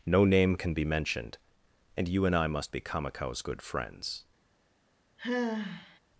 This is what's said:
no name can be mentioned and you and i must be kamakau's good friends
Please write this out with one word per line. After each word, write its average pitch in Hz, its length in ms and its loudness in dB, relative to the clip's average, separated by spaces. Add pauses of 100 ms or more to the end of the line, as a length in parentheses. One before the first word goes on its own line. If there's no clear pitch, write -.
no 92 200 6
name 95 300 6
can 90 180 -2
be 78 100 0
mentioned 73 540 -2 (580)
and 92 120 -2
you 95 180 2
and 90 100 4
i 82 120 2
must 76 260 -4
be 67 80 -6
kamakau's 67 640 -6
good - 240 -8
friends 52 640 -8 (1900)